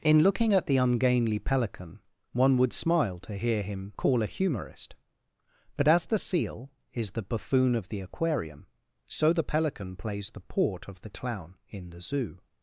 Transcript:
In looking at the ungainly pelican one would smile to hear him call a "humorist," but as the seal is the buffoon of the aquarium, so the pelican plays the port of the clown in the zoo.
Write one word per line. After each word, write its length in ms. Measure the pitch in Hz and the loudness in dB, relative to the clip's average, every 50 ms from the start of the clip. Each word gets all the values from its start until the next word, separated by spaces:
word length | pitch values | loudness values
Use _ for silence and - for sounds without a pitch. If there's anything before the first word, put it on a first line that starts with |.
In 220 | - 151 156 151 156 | 4 6 6 6 6
looking 280 | 196 196 - 226 220 | 4 4 2 2 4
at 140 | 202 185 - | 4 2 2
the 120 | - 139 | 2 2
ungainly 600 | 131 127 123 123 113 127 127 123 123 117 113 107 | 2 2 2 2 2 2 2 2 2 2 0 0
pelican 640 | 104 - - 135 135 120 - - - 92 82 87 - _ _ _ _ _ _ | 0 0 0 2 2 0 -2 -6 -10 -12 -14 -14 -18 _ _ _ _ _ _
one 260 | - 120 127 135 135 | 0 2 4 4 6
would 160 | 123 127 123 - | 4 4 2 2
smile 460 | - - 165 170 170 127 98 90 87 | 0 2 2 2 2 2 0 -2 -8
to 180 | - - 104 | -8 -8 -6
hear 240 | 98 107 120 113 107 | -4 -2 0 0 0
him 320 | 98 95 101 95 98 101 - | -2 -4 -4 -6 -6 -8 -8
call 260 | - - 143 127 120 107 | -2 0 2 2 2 0
a 40 | |
"humorist," 680 | 104 - - 190 190 139 95 73 67 - - - - - _ _ _ _ _ _ _ _ _ _ _ _ _ _ - - | -2 -2 -2 0 0 0 -2 -4 -8 -10 -12 -12 -14 -14 _ _ _ _ _ _ _ _ _ _ _ _ _ _ -14 -4
but 140 | - 135 143 | 0 4 4
as 160 | 160 175 - | 4 2 2
the 140 | - 226 - | 0 0 0
seal 540 | - - - 165 117 90 78 92 127 139 _ _ _ _ _ | 2 2 2 0 0 -2 -4 -10 -12 -14 _ _ _ _ _
is 180 | 120 113 101 | -4 -4 -2
the 120 | - 117 98 | -2 -4 -2
buffoon 520 | - 120 110 - - 135 131 131 127 120 | -2 -4 -4 -2 2 2 4 4 4 2
of 140 | 117 95 - | 0 -2 -4
the 100 | 107 98 | -6 -6
aquarium, 680 | 95 - - - 165 165 156 117 85 78 76 71 101 _ _ _ _ _ _ _ _ | -6 -8 -4 -4 -2 0 0 -2 -4 -6 -10 -14 -18 _ _ _ _ _ _ _ _
so 260 | _ - - 160 156 175 | _ -2 0 2 2 2
the 100 | 170 147 | 2 0
pelican 540 | - - 156 160 151 - - 98 92 95 | 0 0 0 0 0 -4 -6 -8 -8 -8
plays 340 | - - 110 104 104 101 - | -6 -6 -4 -4 -4 -6 -8
the 100 | - 101 | -10 -12
port 460 | - _ - 202 175 117 92 90 - | -14 _ -2 0 0 0 -2 -6 -10
of 140 | - 92 - | -12 -14 -10
the 80 | - 107 | -12 -12
clown 480 | - - - 127 117 98 82 85 92 _ _ | -10 -6 -6 -4 -4 -6 -8 -12 -16 _ _
in 240 | _ - 98 90 87 | _ -10 -10 -10 -10
the 100 | 85 87 | -10 -10
zoo. 380 | 85 - 143 143 123 85 87 92 _ _ _ _ | -6 -4 -2 -2 -4 -4 -8 -14 _ _ _ _